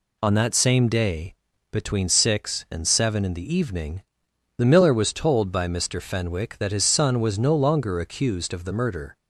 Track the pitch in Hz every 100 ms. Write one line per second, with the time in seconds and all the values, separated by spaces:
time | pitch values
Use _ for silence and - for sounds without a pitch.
0 | _ _ 107 104 117 - 127 127 120 113
1 | 110 78 92 - _ _ _ 107 - 101
2 | 90 - 113 107 - - - 82 82 -
3 | 113 107 95 85 95 175 156 87 76 92
4 | _ _ _ _ _ - 123 170 180 117
5 | 101 - 160 123 98 92 87 87 - 87
6 | - 95 90 87 113 - 101 101 - -
7 | 143 123 113 101 131 160 135 156 110 90
8 | 82 - 135 92 - 90 87 101 123 90
9 | 78 -